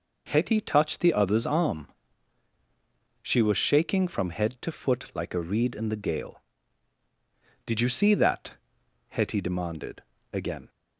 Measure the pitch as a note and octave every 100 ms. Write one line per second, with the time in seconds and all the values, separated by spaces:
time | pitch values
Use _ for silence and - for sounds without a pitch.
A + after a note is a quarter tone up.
0 | _ _ - D3 F3 G#3+ - D3 D3+ -
1 | F3 G#2+ F#2+ A2 B2 D#3 D#3+ D#2+ D2 _
2 | _ _ _ _ _ _ _ _ _ _
3 | _ _ - B2+ G#2+ G2+ - D3 E3+ F#3+
4 | F#3 - F#2 E2+ G#2+ - - - - B2+
5 | - - E2+ F2 E2+ G#2+ A#2+ G2+ A2 G#2+
6 | G2 D#2 A1 - _ _ _ _ _ _
7 | _ _ _ _ _ _ - A2 A#2+ -
8 | G#3 F#3+ G2 - - - _ _ _ _
9 | _ - G#2+ G#2 F#2 F2+ F2 D#2+ C2+ -
10 | _ _ _ G2 F#2 D2+ B1+ _ _